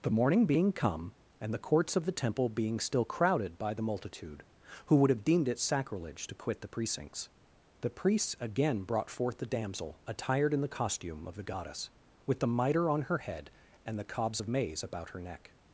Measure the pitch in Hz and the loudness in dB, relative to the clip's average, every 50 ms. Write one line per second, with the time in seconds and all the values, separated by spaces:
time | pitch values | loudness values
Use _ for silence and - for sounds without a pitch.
0 | - 123 110 110 120 135 165 233 233 156 143 156 180 202 190 - - 107 82 78 | 2 2 4 4 4 6 6 6 4 6 4 4 4 2 2 2 0 0 0 0
1 | 82 92 - _ _ _ _ _ 113 110 110 110 - - 156 160 170 - - 185 | -6 -10 -12 _ _ _ _ _ -4 -4 -4 -4 2 4 4 4 4 2 0 0
2 | 156 185 175 - - 113 104 - 127 117 110 117 110 110 113 107 - - - 127 | 0 0 -2 0 -2 0 2 2 0 0 2 0 0 0 0 -2 -2 0 0 0
3 | 117 - - - - 185 190 135 101 87 85 - 110 107 107 98 110 110 107 95 | 0 0 0 2 2 2 4 2 0 -4 -6 -4 -4 -4 -2 -2 -2 -2 -2 -4
4 | - 98 - - - 78 76 71 - - _ _ - - - - - - 160 139 | -6 -10 -12 -10 -12 -12 -12 -14 -16 -20 _ _ -20 -18 -18 -18 4 6 8 8
5 | 139 135 131 107 101 151 165 175 147 123 120 - - - 151 139 131 - 107 92 | 8 6 6 4 4 4 4 4 4 2 0 -2 0 0 0 0 0 -2 -6 -6
6 | 82 80 71 - - - - - - 123 104 - - 101 - - 113 110 - - | -6 -8 -8 -10 -12 -12 -12 -6 -4 -4 -4 -4 -6 -8 -4 -4 -2 -2 -4 -6
7 | 76 - - - - - _ - - _ _ _ _ _ _ _ - 120 - - | -8 -10 -10 -12 -12 -12 _ -20 -20 _ _ _ _ _ _ _ -6 -6 -6 2
8 | - 190 214 208 - - - - 123 113 101 127 143 156 127 101 95 90 113 110 | 2 2 2 4 0 -2 -4 -6 -8 -4 0 0 2 2 2 0 -2 0 0 0
9 | - - - - 123 123 113 - - 107 - 117 107 98 92 - 87 76 71 - | 0 -2 -4 -2 -2 -2 -2 -4 -4 -2 -2 -2 -2 -4 -6 -6 -8 -8 -10 -12
10 | - - 113 - - - 131 139 147 147 147 139 143 139 - - 123 104 - - | -10 -10 -8 -6 0 0 2 2 4 2 2 0 0 -2 -2 -2 -2 -2 -2 -4
11 | - 85 80 76 82 90 90 98 98 104 98 95 85 73 73 - - - _ - | -6 -8 -8 -8 -10 -10 -10 -8 -8 -6 -6 -6 -8 -8 -10 -12 -12 -14 _ -20
12 | _ _ _ _ - - 135 131 139 120 120 120 123 135 151 165 170 165 147 151 | _ _ _ _ 0 0 0 2 2 2 2 2 2 2 2 2 2 2 2 0
13 | 131 - 175 - - - 87 78 73 - - - - - - - _ - 110 104 | 0 -2 -2 -4 -2 -6 -8 -8 -10 -14 -20 -20 -20 -20 -20 -12 _ -6 -6 -6
14 | 101 - - - 113 113 110 - 104 104 120 135 123 78 78 - - - - 87 | -6 -6 -2 -2 -2 0 -2 -4 -4 -2 0 0 0 -2 -4 -8 -8 -8 -8 -8
15 | 82 - - 92 87 87 82 - _ - - - _ - | -8 -8 -10 -10 -10 -10 -10 -12 _ -20 -20 -20 _ -20